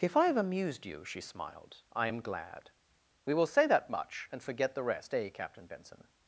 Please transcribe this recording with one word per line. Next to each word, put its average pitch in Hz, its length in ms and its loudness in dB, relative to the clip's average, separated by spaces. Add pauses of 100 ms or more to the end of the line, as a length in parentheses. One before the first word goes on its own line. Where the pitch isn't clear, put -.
"If 175 160 4
I 330 80 8
have 320 120 4
amused 185 480 0
you," 78 200 -8
she - 160 -8
smiled, 80 640 -10 (100)
"I 117 140 2
am 113 160 -2
glad. 87 500 -8 (540)
We 139 80 0
will 160 140 4
say 302 200 6
that 196 220 4
much - 420 -6
and 127 100 -10
forget 131 320 -2
the 135 100 -4
rest, 110 300 -2
eh, 110 160 0
Captain 90 380 -10
Benson." - 420 -16 (180)